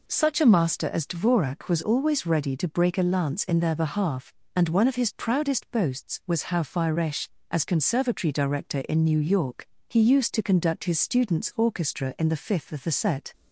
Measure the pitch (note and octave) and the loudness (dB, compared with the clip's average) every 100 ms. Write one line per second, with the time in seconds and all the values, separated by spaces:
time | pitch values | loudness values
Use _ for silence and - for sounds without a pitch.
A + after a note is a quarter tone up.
0 | _ - D#4 - C#4+ F3+ E3+ - D#3+ F3 | _ 0 0 4 6 6 4 -2 -2 -4
1 | - E3+ G#3+ B3 C3 - - E3 - B3 | -6 -2 2 2 0 -4 -2 -2 0 0
2 | D4 D4 E3 D#3+ C#3+ C3+ F3 - F3+ F3+ | 0 -2 0 0 0 -4 -2 0 0 2
3 | F3+ F#3 D#3 C3+ - E3+ E3 D#3+ D#3 G#3 | 0 0 -2 -4 0 0 0 0 -2 0
4 | F#3 C3 - _ - - E3 E3+ B3 B3+ | -2 -4 -10 _ -6 0 2 2 2 0
5 | A#3+ - - C4 D4 C4 _ A#3 D#3+ C3 | -4 -4 -2 -2 0 -4 _ -2 -2 -4
6 | - - - E3 - F3 D#3 F3 E3 D#3 | -12 -14 -4 -4 -2 -2 -2 -2 0 0
7 | E3 D3 - - - E3 - E3 - A#3+ | -2 -4 -10 -16 -6 -4 0 0 0 0
8 | B3+ - E3 C#3 C#3 C#3+ - C3+ - D#3+ | -2 -2 -2 0 0 -2 -4 -6 0 0
9 | D#3+ D#3 D3+ G3 C3+ - - - _ A3+ | 2 2 2 0 0 -8 -20 -20 _ 2
10 | A3 C#4 A#3+ - - F#3 E3 D#3+ - E3 | 4 4 2 -2 2 2 2 -2 -2 -2
11 | - B3 B3 D#3+ - - A3+ - D#3 - | 0 0 2 0 -2 -2 -2 0 -6 -4
12 | C3 - D#3+ D#3 - F#3 - D3 - - | -6 -2 -2 -2 -2 -4 -4 -6 -4 -2
13 | G3+ D3 - - _ | -2 -2 -6 -20 _